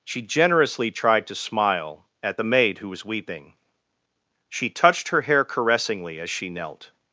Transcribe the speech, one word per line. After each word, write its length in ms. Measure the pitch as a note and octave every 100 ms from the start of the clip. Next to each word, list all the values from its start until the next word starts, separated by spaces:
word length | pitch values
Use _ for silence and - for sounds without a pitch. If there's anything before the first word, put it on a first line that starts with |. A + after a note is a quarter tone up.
She 180 | - B2
generously 680 | G#2+ D3+ F3 E3+ C#3 - A#2
tried 360 | - A#2 A2 G#2
to 80 |
smile 680 | G2+ - A2 G#2 F2+ D#2 D#2+ _ _
at 180 | G#2 F#2+
the 60 |
maid, 360 | A2 B2+ A2+ F2+
who 100 | G2+
was 160 | F2
weeping. 480 | G2+ A2 F#2+ E2 C#2+ _ _ _ _ _ _ _ _ _ _
She 200 | - B2
touched 400 | - E3+ F3 -
her 140 | E3
hair 220 | C#3 C#3+
caressingly 720 | C3 - A#2 A#2 - G2+ F2 D#2+
as 120 | F2
she 180 | - F#2
knelt. 420 | F2 D#2+ - - _ _